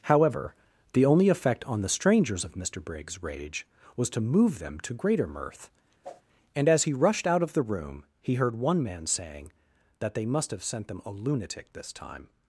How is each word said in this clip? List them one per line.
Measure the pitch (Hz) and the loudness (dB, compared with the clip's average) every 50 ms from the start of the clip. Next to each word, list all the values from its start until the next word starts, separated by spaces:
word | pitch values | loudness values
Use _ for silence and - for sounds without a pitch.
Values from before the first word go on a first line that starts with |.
| - | 4
However, | - 151 147 160 151 120 67 67 - - _ _ _ _ _ _ _ - | 6 6 6 6 4 2 -2 -8 -8 -12 _ _ _ _ _ _ _ 2
the | 123 131 | 4 6
only | 139 151 175 196 202 | 6 6 6 6 6
effect | 170 - - 131 117 - - | 4 4 2 0 0 0 -4
on | - 120 104 | -4 -2 -2
the | 95 92 | -2 -2
strangers | - - - 185 220 226 156 - 101 90 - | -2 2 4 4 6 6 4 2 0 -4 -4
of | 85 - | -6 -8
Mister | 92 90 - - 92 | -8 -8 -8 -8 -8
Briggs' | 80 - 80 76 76 - - 92 | -10 -8 -10 -10 -10 -12 -12 -10
rage | 87 78 71 71 73 76 78 - - _ _ _ _ - _ | -8 -8 -8 -8 -10 -10 -10 -12 -12 _ _ _ _ -12 _
was | - 123 - | -4 -4 -2
to | - 127 | 0 -2
move | 107 113 143 196 240 226 143 98 | -2 2 4 4 4 4 2 -4
them | 82 71 73 85 | -8 -10 -10 -10
to | - - 123 | -8 -10 -8
greater | 120 - 202 226 180 113 | -2 0 0 2 2 0
mirth, | 80 71 71 69 - - - - - _ _ _ _ _ _ _ - - _ _ _ _ _ _ _ _ | -2 -4 -10 -10 -10 -12 -16 -20 -20 _ _ _ _ _ _ _ -16 -16 _ _ _ _ _ _ _ _
and | 143 139 160 | 2 4 6
as | 160 156 | 6 6
he | - 165 | 4 0
rushed | 143 127 147 202 214 - - | 2 4 2 2 2 0 0
out | 180 170 180 | 0 2 2
of | 170 156 | 0 0
the | - 160 | 0 -2
room | 131 107 107 87 76 71 69 71 - _ _ _ | 0 0 -2 -4 -4 -8 -10 -14 -16 _ _ _
he | _ - 127 | _ -2 0
heard | 123 131 123 113 | 2 0 0 0
one | 113 120 151 180 175 | 0 0 0 2 0
man | 135 104 90 85 80 | 0 -2 -6 -8 -4
saying | - - - 90 80 73 73 71 - _ _ _ _ _ _ _ _ _ _ | -4 -4 -4 -6 -12 -12 -14 -16 -16 _ _ _ _ _ _ _ _ _ _
that | 113 107 - | -6 -4 -2
they | 117 110 | -2 -2
must | 113 135 156 151 - | 0 -2 -2 -2 -4
have | 120 92 - | -8 -8 -8
sent | - - 113 104 - | -8 -8 -8 -8 -10
them | 101 87 - | -12 -12 -10
a | 104 | -12
lunatic | 101 101 107 135 147 127 95 - - - - _ | -12 -6 -4 -2 -2 -2 -4 -8 -12 -14 -16 _
this | _ - - - | _ -16 -14 -14
time. | - - - 65 69 69 69 _ _ _ _ | -16 -14 -14 -14 -14 -16 -16 _ _ _ _